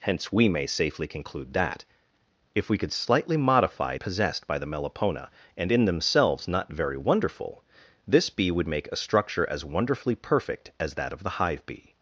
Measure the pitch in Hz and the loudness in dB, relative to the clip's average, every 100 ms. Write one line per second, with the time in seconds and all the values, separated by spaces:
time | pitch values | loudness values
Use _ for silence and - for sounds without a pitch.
0 | - 87 - 101 113 80 69 - 78 - | -2 -2 0 4 4 4 -2 0 -2 -2
1 | 78 - - 73 65 95 85 - - _ | -8 -8 -10 -10 -4 -2 -2 -4 -16 _
2 | _ _ _ _ _ 104 - 104 - - | _ _ _ _ _ -6 0 0 0 -4
3 | - 131 - 160 131 131 - - 65 65 | 2 2 2 0 4 4 4 0 -4 -4
4 | 101 92 95 - - 73 71 76 73 - | -6 0 -2 -2 -4 -4 -4 -4 -6 -2
5 | 104 67 - - - - 90 120 107 85 | -2 -2 -10 -20 -18 -6 2 4 4 2
6 | - 151 110 71 - 92 - 78 71 67 | 2 4 4 0 -2 -4 -4 -4 -4 -2
7 | 71 208 87 - - - _ _ - _ | 0 2 0 -4 -12 -12 _ _ -20 _
8 | - 139 - - 92 87 82 76 - - | 4 4 4 0 2 2 0 -2 -4 -8
9 | - 104 - - - 73 76 73 120 135 | 2 2 2 -2 -2 -2 -4 -2 0 -2
10 | 131 113 - 143 - 123 - _ 76 71 | -2 -4 0 0 0 -8 -10 _ -6 -4
11 | 67 - 98 - 90 71 - - _ _ | -8 -6 -8 -2 -2 -2 -8 -16 _ _